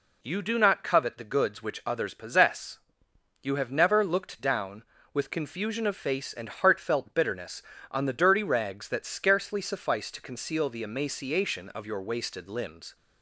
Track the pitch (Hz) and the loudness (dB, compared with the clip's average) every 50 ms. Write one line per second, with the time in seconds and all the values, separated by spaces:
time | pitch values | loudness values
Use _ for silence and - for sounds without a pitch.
0 | _ _ _ _ _ 120 165 202 180 196 233 233 214 196 185 - - - 180 165 | _ _ _ _ _ -6 -6 -4 -4 -2 2 4 6 6 4 4 0 4 4 4
1 | 131 117 - - 117 104 120 143 127 104 104 - - 110 - - _ 120 120 117 | 4 4 -6 -6 -10 -2 2 2 2 2 0 -4 -8 -6 -8 -4 _ -4 -2 -2
2 | 107 98 - - 113 117 131 180 170 - - - - - - _ _ _ _ _ | -2 -4 -4 -10 -12 2 6 6 6 6 4 -6 -12 -14 -16 _ _ _ _ _
3 | _ _ _ _ _ _ _ _ - 139 139 143 135 117 131 151 165 185 208 214 | _ _ _ _ _ _ _ _ -4 -2 -2 -2 -2 -2 4 4 4 6 6 4
4 | 208 175 160 190 - - - - - 135 127 110 98 95 98 107 - _ _ _ | 4 2 0 -2 -2 -4 -16 -4 0 0 0 0 -2 -4 -8 -14 -16 _ _ _
5 | _ _ _ 143 139 - - 170 151 - - 175 202 220 208 233 226 208 190 - | _ _ _ -2 -2 0 -2 -4 -4 -4 -4 -4 -4 -4 -2 -2 -2 -2 -2 -2
6 | - 143 135 135 - - - - 117 - - - - 190 180 - - - 160 139 | -2 -2 -2 -2 -4 -10 -10 -10 -10 -10 -6 4 4 4 4 4 0 0 0 0
7 | - - _ 165 156 117 98 90 90 82 - - _ - - - - - - 131 | 0 0 _ 2 2 2 0 -4 -8 -12 -14 -16 _ -18 -20 -20 -16 -4 -2 0
8 | 135 135 123 113 175 185 190 214 214 175 131 117 110 98 95 104 - - 127 117 | 0 0 2 4 6 6 6 4 2 2 2 2 2 -2 -6 -10 -8 -6 -6 -6
9 | - - - - - 190 196 196 - - 208 202 - - 196 - - - 123 110 | -6 -8 -12 0 4 4 4 4 2 -4 -6 -6 -4 -4 -8 -4 -2 -2 -2 -2
10 | - - - - - - 127 - - - 160 160 151 135 117 117 110 104 110 135 | -2 -10 -14 -14 -12 -12 -10 -10 -8 -4 -2 -2 -2 -2 -2 -6 -8 -6 -4 -4
11 | 147 135 - - 139 131 151 185 202 - - - 87 101 - 113 107 107 107 98 | -4 -4 -4 -8 -6 -2 -2 -2 -2 -2 -4 -8 -10 -10 -12 -10 -8 -6 -6 -6
12 | 95 101 117 120 113 - - 92 85 92 104 120 113 80 80 82 - - - _ | -4 -4 -4 -4 -6 -8 -10 -12 -10 -8 -6 -6 -6 -6 -10 -16 -18 -20 -20 _
13 | _ _ _ _ | _ _ _ _